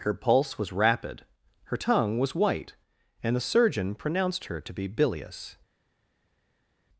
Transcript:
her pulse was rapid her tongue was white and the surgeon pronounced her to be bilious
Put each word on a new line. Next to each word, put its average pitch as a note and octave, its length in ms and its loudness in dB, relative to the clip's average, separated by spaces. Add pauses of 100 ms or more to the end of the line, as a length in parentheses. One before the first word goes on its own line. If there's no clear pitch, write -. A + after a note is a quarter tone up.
her G#2 140 -2
pulse B2+ 420 2
was G2 140 -4
rapid G2 540 2 (400)
her - 120 -4
tongue A#2 440 2
was C3+ 160 0
white D#3+ 420 -2 (480)
and A#2 100 2
the B2 140 -2
surgeon A2+ 480 2
pronounced F3+ 500 -2
her E2 140 -6
to F2+ 140 -12
be G2 160 -4
bilious G2+ 680 -4 (1400)